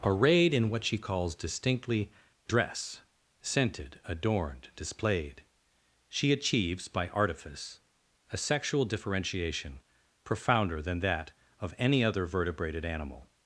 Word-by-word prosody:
Arrayed 150 - +7
in 115 -5 +4
what 115 0 -2
she 115 - +1
calls 90 -5 -3
distinctly 115 +5 -1 0.4
"dress," - - 0 0.4
scented, - - -1
adorned, 85 - -2
displayed, 90 -10 -3 0.7
she 145 - +2
achieves 110 -11 +1
by 90 -3 -2
artifice - - -2 0.5
a - - -4
sexual 145 -1 +1
differentiation 90 - -3 0.4
profounder 105 -11 +2
than 90 +3 -3
that 85 -4 -1 0.3
of - - -7
any 130 0 +5
other 100 -5 +2
vertebrated 85 -2 -3
animal. 75 -5 -7
95 Hz, 110 wpm, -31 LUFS, 85-115 Hz, 0.7 s, Arrayed